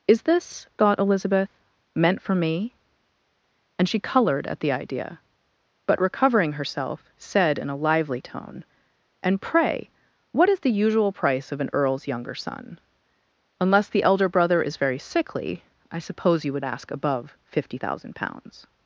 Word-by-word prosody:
"Is 220 +1 +6
this," 345 +2 0
thought 205 -1 +6
Elizabeth, 195 -1 +2 0.5
"meant 165 +3 +3
for 195 - -1
me?" 175 +6 -1 1.0
and 180 - +3
she 220 - 0
coloured 220 - +2
at - - -7
the - - +1
idea; - - -6 0.6
but, - - +2
recovering 190 - +3
herself, 145 -1 -6
said 170 -7 +2
in - - -5
a 140 - -4
lively 155 -3 +1
tone, - - -13 0.6
"And 190 +1 +1
pray, 330 +9 +1 0.4
what 355 +3 +5
is 390 -3 +2
the 265 - +2
usual 215 -1 +3
price 135 -7 -1
of 145 0 -5
an 140 - -2
earl's 135 -1 0
younger 120 -3 -5
son? - - -10 0.8
Unless 195 +3 +4
the - - +2
elder 195 0 +5
brother 175 -2 +3
is 145 - -5
very 135 -3 0
sickly, 325 - -4 0.3
I 165 - -6
suppose 170 0 0
you 140 -2 -3
would 140 -1 -4
ask 130 -1 -7
above 140 -4 -3
fifty - - -4
thousand - - -6
pounds." - - -10
180 Hz, 155 wpm, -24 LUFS, 145-205 Hz, 1.0 s, Is